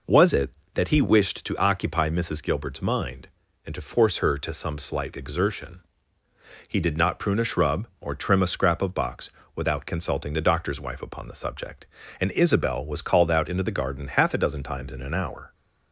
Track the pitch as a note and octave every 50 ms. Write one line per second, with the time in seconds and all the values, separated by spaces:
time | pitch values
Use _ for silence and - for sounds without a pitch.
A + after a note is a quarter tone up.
0 | _ - G2 C#3 F3+ F3 - C#2+ C#2 C2+ _ _ _ _ _ - F#2 - D#3 D#3
1 | B2 - A2 A2 F#2+ - - - - - G2 - F#2+ G2+ G2 F#2 - E2 - E2
2 | D#2 D#2 D#2+ F2 E2 - D#2 D2 - F2 D#2 C#2 C#2+ C#2+ C2+ - F2+ G#2+ B2 A#2
3 | D#2+ B1 B1 C2+ - - _ _ _ _ _ _ _ - D#2 - D#2 - - A#2+
4 | A2+ G#2 - - F#2 D#2+ C#2+ C#2+ - - - - - D#2+ D2 C#2+ - - D2+ D2
5 | C#2+ C2 - C#2+ C2+ C2+ D2 E2+ F#2+ G#2+ G#2+ - - - - - _ _ _ _
6 | _ _ _ _ _ _ _ _ _ - - - - _ - G2+ E2 E2+ D2 D#2
7 | E2+ F2 - - - G2+ G2 A2 A#2 - - F#2 D#2+ C#2+ D2+ E2+ A#2 - _ _
8 | - C#2+ C#2+ - - - G2+ F#2+ F#2 F2 - - - F2+ E2 - G2 F#2 - D2+
9 | B1+ A#1+ B1 - - - _ - - _ _ - D#2 D#2+ D2+ D2 - - E2+ D#2+
10 | - - D2 C#2+ - D2+ D2+ D#2+ D#2+ F2+ E2 E2+ - D2+ C#2 C#2+ C#2+ B1+ B1+ -
11 | A#1+ - - - A1 A1+ - - - A#1 A#1 - - - - _ - _ _ -
12 | - - - - F#2 G2 - C3+ E3+ E3 B2 F2 - C2+ B1 B1 D2 D2+ D2+ D2
13 | - - - F2+ F2 D#2+ E2 D#2+ D#2 D#2+ F2 F#2 F#2 F2 - - C2 C2+ C#2 C#2+
14 | C#2 C#2 - - D#3 E3+ - G#2 F2+ D2+ C#2+ C#2+ C#2 - C#2+ C2+ B1+ C2 C#2 B1+
15 | C2 C#2 D#2+ F#2+ F2 - - - D2 - _ _ _ _ _ _ _ _